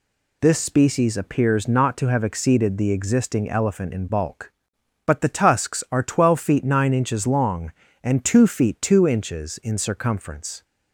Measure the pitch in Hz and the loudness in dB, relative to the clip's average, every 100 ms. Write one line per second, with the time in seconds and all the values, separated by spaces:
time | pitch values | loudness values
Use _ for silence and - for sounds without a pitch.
0 | _ _ _ _ 151 160 - 147 143 - | _ _ _ _ 2 2 0 2 2 2
1 | 117 107 95 - 117 107 104 120 135 - | -2 -2 -6 0 2 2 2 2 0 0
2 | 127 123 107 - - 123 107 98 104 98 | -2 0 -2 -2 0 2 2 0 -2 -2
3 | 98 123 - 113 104 107 110 - 92 95 | -2 -2 -2 -4 -2 -2 -2 -4 -8 -8
4 | 90 104 87 - - _ _ _ _ _ | -4 -4 -4 -8 -20 _ _ _ _ _
5 | - 151 143 - 196 120 - - - 127 | -2 -2 -2 2 2 2 -2 -10 -4 -4
6 | 127 - 165 165 - 143 131 139 135 131 | -2 2 2 2 2 0 2 0 0 -2
7 | 123 110 113 139 120 87 80 _ _ _ | -2 -4 -2 0 -2 -4 -10 _ _ _
8 | 120 131 - 240 226 - 117 - - 196 | -2 -2 4 6 6 4 0 0 2 4
9 | 175 113 - 82 78 - 113 107 - 101 | 4 0 -4 -10 -10 -10 -6 -4 -4 -4
10 | 123 101 - 73 - - _ _ _ | -4 -4 -8 -14 -14 -14 _ _ _